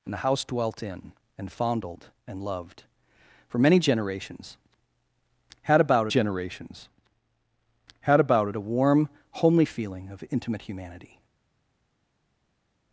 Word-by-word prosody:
And - - -9
the - - -6
house 135 0 0
dwelt 115 -3 -5
in, 100 -5 -11 0.2
and 95 - -11
fondled, 115 -7 -5 0.2
and 95 - -11
loved 90 -3 -9 0.7
for 120 - -3
many 155 +8 +7
generations 110 - -3 1.1
had 155 +1 +6
about 130 -8 +3
generations 100 -5 -3 1.1
had 145 +2 +5
about 110 -8 +3
it 100 - -7
a - - -4
warm, 140 +7 +2 0.2
homely 165 -1 +4
feeling 95 -8 -9
of 100 -1 -15
intimate 115 -5 -4
humanity. 90 -3 -15
110 Hz, 115 wpm, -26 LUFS, 95-140 Hz, 1.1 s, many